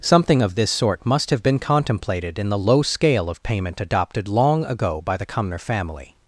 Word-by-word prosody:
Something 170 -5 +5
of 100 -6 -1
this 110 -2 +1
sort 100 -4 0
must 135 +5 +1
have 145 -7 0
been 135 0 +3
contemplated 100 - -1
in 100 -1 -3
the 100 - -1
low 120 +8 +4
scale 140 - +2
of 85 - -10
payment 100 -5 -4
adopted - - -2
long 140 +9 +2
ago 115 - -3
by 90 +4 -3
the 100 +2 -7
Cumnor 95 -6 -5
family. 85 - -6
105 Hz, 200 wpm, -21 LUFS, 90-135 Hz, -, Something